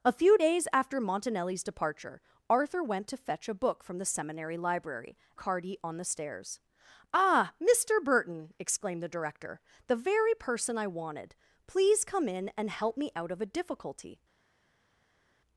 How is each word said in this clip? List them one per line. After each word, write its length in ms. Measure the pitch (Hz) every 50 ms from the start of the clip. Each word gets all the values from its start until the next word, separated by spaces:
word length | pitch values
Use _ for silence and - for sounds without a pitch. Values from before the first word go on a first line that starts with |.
| _
A 80 | 247
few 280 | 240 - 330 381 427
days 320 | 381 311 320 339 359 302 - -
after 280 | 269 254 - - 269
Montanelli's 600 | 233 190 185 202 - 254 220 180 175 180 190 180 -
departure 580 | - - - 175 156 151 - - - 135 - _ _ _ _ _ _
Arthur 320 | 226 247 294 285 - 359
went 280 | 339 233 202 190 190 -
to 80 | 269
fetch 320 | - _ - 156 - - -
a 60 | 214
book 280 | 185 - 180 170 _ -
from 160 | - 180 180
the 60 | 190
seminary 520 | - - - 151 151 156 160 160 160 165
library, 600 | 170 175 175 180 175 - 160 135 113 - - - _ _ _ _
Cardi 420 | - - 202 185 180 170 185 196 -
on 160 | - 165 160
the 60 | 170 185
stairs. 560 | - - - 156 147 113 92 - - - - _ _ _ _ _ - - - _ _
"Ah, 440 | - 349 392 381 339 254 196 160 _ _
Mister 400 | 330 440 480 - - - 440 427
Burton!" 540 | 311 277 269 233 - 175 170 160 156 160 - _
exclaimed 420 | 180 - - - - 190 175 170
the 140 | 170 165 180
Director; 440 | 170 160 151 - - - - - - _ _ - _ _
"the 80 | - 247
very 400 | 233 247 370 403 440 440 453 453
person 420 | - - - 240 220 - - 233
I 80 | 220 214
wanted. 480 | 202 175 165 165 160 147 135 90 - - _ _ _ _ _ _
Please 380 | - - 381 381 392 427 415 -
come 240 | - - 392 311
in 240 | 202 180 185 190 196 -
and 140 | - 214 208
help 260 | 170 - 214 226 -
me 140 | 269 294 - _
out 160 | 165 170 170
of 100 | 185 175
a 40 | 220
difficulty." 760 | 190 - 330 349 - 277 _ - 151 135 - - 85 - _ _ _ _ _ _ _ _ _ _ _ _ _ _ _ _ _ _ _ _ _ _ _ _ _ _ _ _